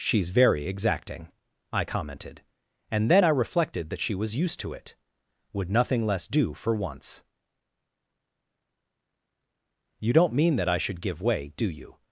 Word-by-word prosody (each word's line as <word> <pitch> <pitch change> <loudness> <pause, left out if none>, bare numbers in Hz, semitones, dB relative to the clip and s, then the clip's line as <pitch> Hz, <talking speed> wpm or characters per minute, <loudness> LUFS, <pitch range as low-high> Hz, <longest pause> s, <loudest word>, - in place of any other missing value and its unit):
"She's 100 -8 +2
very 110 -9 +4
exacting," 95 +4 -2 0.4
I - - 0
commented. 70 -1 -7 0.5
And 110 +4 +1
then 190 0 +8
I 170 - +5
reflected 145 - 0
that - - -6
she - - -1
was 105 +3 -2
used 170 +5 0
to - - -4
it. - - -11 0.6
"Would 95 -2 -4
nothing 120 +1 +2
less 95 -5 0
do 150 -5 +1
for 115 0 -2
once?" 100 -5 -3 2.8
"You 115 +3 0
don't 165 -2 +5
mean 155 +4 +3
that 90 -5 0
I 90 - +2
should 90 -1 -3
give 90 -4 -4
way 95 -9 -1
do 115 - 0
you?" 80 -6 -11
110 Hz, 155 wpm, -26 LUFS, 90-125 Hz, 2.8 s, then